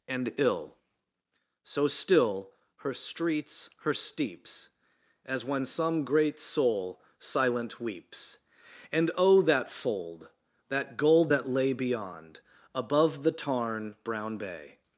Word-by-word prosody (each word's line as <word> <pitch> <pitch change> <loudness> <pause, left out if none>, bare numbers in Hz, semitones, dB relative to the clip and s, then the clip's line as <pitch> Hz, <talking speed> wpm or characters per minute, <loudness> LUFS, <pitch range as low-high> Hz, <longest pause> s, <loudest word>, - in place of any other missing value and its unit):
And 125 -3 -3
ill, - - 0 0.9
so 145 +1 0
still, 95 -7 +2 0.3
her - - -5
streets, 160 -3 -3
her - - 0
steeps, - - -3 0.6
As 130 -2 -4
when 135 0 -2
some 160 +3 +2
great 150 +2 +1
soul 90 0 +1 0.2
silent 120 -3 +2
weeps; 115 -2 -4 0.5
And 165 +2 +2
oh, 190 +1 +7
that 145 -7 +3
fold, 85 -1 -5 0.4
that 135 +1 -3
gold 160 +1 +5
that 140 -2 +2
lay 135 +1 +1
Beyond, 100 -11 -6 0.3
above 155 0 +2
the 160 - +3
tarn, 115 -8 -3
brown 110 -1 -5
bay! - - -11
130 Hz, 115 wpm, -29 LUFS, 115-155 Hz, 0.9 s, oh